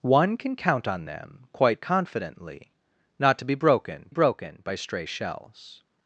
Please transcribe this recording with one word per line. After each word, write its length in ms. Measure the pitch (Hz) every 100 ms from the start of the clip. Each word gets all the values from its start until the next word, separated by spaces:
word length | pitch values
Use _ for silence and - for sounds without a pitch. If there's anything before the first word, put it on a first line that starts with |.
One 320 | 131 139 185
can 200 | 233 262
count 320 | 262 185 131 113
on 180 | 92
them 460 | 78 73 - - _
quite 300 | - 123 110
confidently 880 | - 185 180 110 85 - 85 71 - _ _ _ _ _
not 200 | 135 131
to 60 | 127
be 80 |
broken 540 | 139 156 120 - 73 -
broken 520 | 160 151 - 82 - -
by 100 | 95
stray 300 | - 92 80
shells. 800 | - 98 80 - - - - _ _